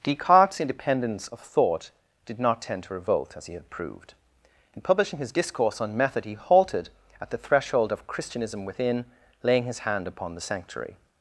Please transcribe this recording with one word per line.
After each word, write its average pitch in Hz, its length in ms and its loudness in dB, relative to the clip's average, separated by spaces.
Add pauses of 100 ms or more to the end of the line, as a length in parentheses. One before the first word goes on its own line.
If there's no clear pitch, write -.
Descartes' 185 560 6
independence 127 680 -2
of - 140 -14
thought 90 520 0 (340)
did 117 140 -10
not 117 220 0
tend 95 220 -8
to - 100 -10
revolt, 92 420 0
as 87 120 -14
he 85 60 -10
had 87 160 -14
proved: 55 440 -10 (600)
in 117 80 -14
publishing 190 380 2
his 127 120 -6
Discourse - 520 0
on 107 160 -4
Method 127 280 0
he 107 100 -8
halted 180 560 2 (300)
at - 100 -10
the 117 60 -4
threshold 127 540 2
of - 160 -6
Christianism 110 580 -8
within 120 400 -2 (380)
laying 123 220 4
his 120 140 -6
hand 101 280 -2
upon 87 280 -8
the 87 60 -12
sanctuary. 90 560 -8 (240)